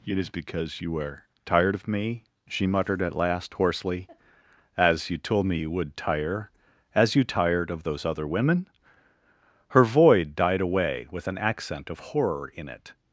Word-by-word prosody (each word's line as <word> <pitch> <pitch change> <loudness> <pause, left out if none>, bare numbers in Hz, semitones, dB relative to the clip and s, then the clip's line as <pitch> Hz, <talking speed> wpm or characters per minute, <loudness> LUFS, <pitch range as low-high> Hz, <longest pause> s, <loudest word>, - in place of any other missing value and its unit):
"It 100 -2 -3
is 95 -3 -2
because 80 -1 -7
you 85 -2 -4
are 75 -2 -7 0.2
tired 90 +3 +4
of 100 - -11
me?" 110 +2 -3 0.2
she 100 - -2
muttered 95 0 0
at 85 -2 -2
last 90 0 -1
hoarsely," 90 0 -1 0.7
as 85 -2 +3
you 85 - -3
told 100 +5 0
me 90 -3 0
you 80 -1 -4
would 85 -5 -4
tire, 95 +8 -3 0.4
as 110 +3 +5
you 135 -2 +5
tired 85 -4 0
of 80 -2 -7
those 75 -1 -5
other 75 -2 -3
women?" 165 - +1 1.0
Her 130 -1 +9
void 110 - +6
died 90 +3 +2
away 95 0 -1
with - - -9
an - - -4
accent - - -4
of - - -9
horror 70 0 -2
in - - -11
it. - - -15
90 Hz, 175 wpm, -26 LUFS, 80-100 Hz, 1.0 s, Her